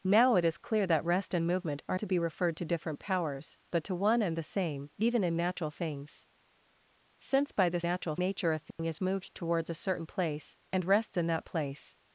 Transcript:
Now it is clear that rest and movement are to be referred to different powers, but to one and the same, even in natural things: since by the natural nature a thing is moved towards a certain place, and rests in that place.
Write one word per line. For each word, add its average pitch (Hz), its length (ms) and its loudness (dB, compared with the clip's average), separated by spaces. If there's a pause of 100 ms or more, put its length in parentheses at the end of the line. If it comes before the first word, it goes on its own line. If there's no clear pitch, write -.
Now 226 320 6
it 175 80 4
is 165 140 2
clear 214 300 0
that 165 180 2
rest 180 300 0
and 165 100 2
movement 170 420 0
are 180 120 0
to 185 100 -4
be 180 100 2
referred 170 400 0
to 170 80 -4
different 160 360 -2
powers, 156 580 -2 (120)
but 165 140 0
to 190 100 -2
one 214 280 2
and 165 140 0
the 160 60 -2
same, 147 560 -2
even 226 260 2
in 170 100 2
natural 170 360 0
things: 147 560 -6 (920)
since 277 320 0
by 185 180 2
the 170 120 0
natural 170 380 -2
nature 180 340 0
a 156 60 0
thing - 260 -8
is 165 160 -2
moved 190 340 -2
towards 165 360 -2
a 160 100 -2
certain 175 240 -2
place, 156 540 -4 (120)
and 180 140 0
rests 202 320 2
in 170 120 2
that 165 180 0
place. 143 500 -4 (180)